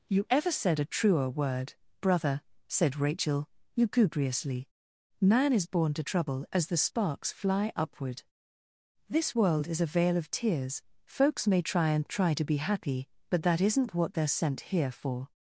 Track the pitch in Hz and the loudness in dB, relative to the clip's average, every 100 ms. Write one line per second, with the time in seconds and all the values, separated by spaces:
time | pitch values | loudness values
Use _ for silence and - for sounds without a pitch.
0 | _ 190 - 277 349 - 190 151 147 - | _ -2 2 0 0 -2 0 0 -2 0
1 | 214 165 131 139 139 127 131 - - _ | 2 2 0 -2 -2 -2 -6 -12 -20 _
2 | 190 180 147 135 _ - _ - 151 143 | 0 2 0 -4 _ -20 _ 0 0 2
3 | 143 160 - 143 151 - - - 233 - | -2 0 -2 -2 -4 -14 -8 -2 0 2
4 | 202 151 135 123 139 127 135 _ _ _ | 2 2 -2 -2 -4 -6 -8 _ _ _
5 | _ _ 190 233 285 240 170 175 160 151 | _ _ 4 4 4 0 0 0 0 -2
6 | 147 185 156 131 - 185 160 170 - 233 | -2 -2 -2 -4 -2 -4 -2 -2 -2 -2
7 | 190 139 - - 196 196 214 - 160 - | -2 -2 -8 -4 -2 0 -2 -4 -6 -4
8 | 135 127 _ _ _ _ _ _ _ _ | -8 -8 _ _ _ _ _ _ _ _
9 | _ 285 - 240 190 156 156 160 165 170 | _ -2 -2 0 2 2 0 -2 0 2
10 | 175 175 160 - 233 156 131 - - - | 2 0 -2 -4 0 0 -2 -8 -14 -20
11 | _ - 285 - 208 185 - 180 160 151 | _ 0 0 2 2 2 2 0 2 2
12 | 147 - 175 151 151 143 151 202 147 131 | -2 0 0 0 0 0 0 -2 -2 -4
13 | 135 - _ 170 175 165 202 269 254 170 | -6 -18 _ 0 2 2 2 2 0 -2
14 | 165 - 151 - 156 135 - 185 135 - | -2 0 -2 0 -2 -2 -2 -2 -2 -4
15 | 135 123 135 _ | -6 -6 -8 _